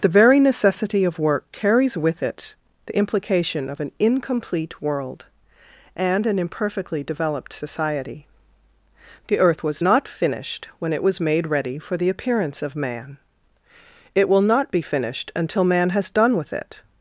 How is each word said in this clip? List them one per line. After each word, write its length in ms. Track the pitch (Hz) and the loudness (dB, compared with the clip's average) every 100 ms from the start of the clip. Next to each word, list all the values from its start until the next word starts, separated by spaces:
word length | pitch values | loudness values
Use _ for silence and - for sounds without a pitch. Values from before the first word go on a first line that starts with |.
The 60 | 175 | 4
very 320 | 196 233 277 | 6 8 8
necessity 640 | 277 254 202 - 208 202 | 4 4 2 2 -2 0
of 160 | 185 165 | 0 0
work 260 | 156 143 _ | 0 0 _
carries 440 | - 202 233 262 | -4 2 4 2
with 280 | 170 160 160 | 0 0 0
it 320 | 127 - - - _ _ - | -6 -6 -16 -18 _ _ -6
the 100 | - | -2
implication 720 | 208 202 - 185 170 156 135 | 0 -2 0 0 0 -4 -6
of 140 | 143 | -6
an 100 | 147 _ | -8 _
incomplete 800 | 220 254 - 247 - 170 160 - | 0 0 -2 -4 -4 -8 -8 -6
world 440 | 147 143 131 143 - _ _ _ - - _ | -4 -4 -6 -12 -20 _ _ _ -20 -20 _
and 320 | - 185 190 214 | -4 0 0 0
an 140 | 202 | 0
imperfectly 640 | 175 - 208 196 180 156 | -2 -4 -4 -4 -6 -6
developed 480 | 143 147 160 143 - | -4 -4 -2 -4 -8
society. 760 | - 147 - 156 147 131 147 _ _ _ _ _ _ _ _ - - - | -12 -10 -4 -2 -2 -6 -14 _ _ _ _ _ _ _ _ -20 -20 -4
The 120 | 214 | 2
earth 220 | 180 160 | 4 2
was 220 | 156 151 | -4 0
not 260 | 180 240 - | 2 2 0
finished 640 | - 160 123 - - - _ | -2 -2 -2 -8 -12 -14 _
when 140 | 160 | -4
it 100 | 147 | 0
was 160 | 190 185 | 0 0
made 280 | 160 156 160 | 0 0 0
ready 320 | 147 131 139 | -2 -2 -8
for 180 | - 175 | -8 -2
the 140 | 180 | -2
appearance 500 | 190 247 240 160 - | -2 -2 0 -2 -4
of 160 | 147 143 | -8 -6
man; 400 | 135 120 127 139 _ _ _ _ _ - - - _ | -6 -6 -12 -20 _ _ _ _ _ -20 -20 -20 _
it 140 | 190 196 | 0 4
will 140 | 196 | 4
not 280 | 202 240 - | 4 2 2
be 120 | 180 | -2
finished 500 | - 143 117 - - | 0 -2 -2 -6 -8
until 300 | - 160 202 | -4 -2 2
man 240 | 185 180 180 | 2 2 2
has 220 | 196 190 | 0 0
done 260 | 214 233 214 | 2 2 2
with 160 | 147 | -2
it. 300 | - - - _ _ | -8 -10 -18 _ _